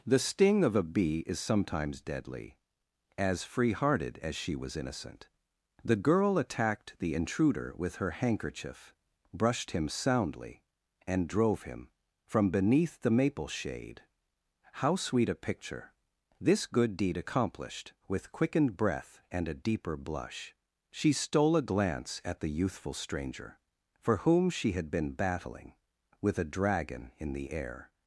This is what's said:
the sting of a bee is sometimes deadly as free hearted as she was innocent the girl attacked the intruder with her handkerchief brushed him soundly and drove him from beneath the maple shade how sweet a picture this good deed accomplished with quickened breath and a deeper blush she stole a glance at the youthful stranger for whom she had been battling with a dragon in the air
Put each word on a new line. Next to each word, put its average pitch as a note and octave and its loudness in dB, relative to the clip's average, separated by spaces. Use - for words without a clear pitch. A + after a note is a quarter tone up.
the A#2+ 6
sting G3 4
of A2+ 4
a G#2+ 6
bee D#2+ 2
is F2+ -4
sometimes D#2 0
deadly B1+ -10
as F#2+ 2
free A#2+ 0
hearted G2 0
as D#2 -4
she - -4
was B1+ -8
innocent - -10
the A2+ 4
girl F#3 4
attacked - -2
the E2 -2
intruder D#2+ 0
with F2 -4
her F#2+ 0
handkerchief - -4
brushed A2+ 0
him D#2+ 0
soundly C#2 -2
and F#2 0
drove G#2+ 2
him B1 -12
from G2+ 4
beneath G#2+ 2
the B2 2
maple A#2+ 2
shade A#1 -8
how D3+ 0
sweet B2 2
a F2 -2
picture - -10
this F3 2
good A#2 2
deed F2 0
accomplished F2 -4
with - -4
quickened D3+ 2
breath F2 -2
and F2 -2
a D#2+ -4
deeper F2 -4
blush C#2 -8
she - 2
stole D#3 2
a D#3+ 2
glance F#2+ -2
at F2+ -6
the E2 -2
youthful D#2 -2
stranger C2 -8
for A2 2
whom F3 4
she B2 0
had E2+ -2
been D#2 0
battling F2 -4
with G#2 2
a F2+ 0
dragon D2+ -2
in D2 -4
the C#2 -6
air C2 -8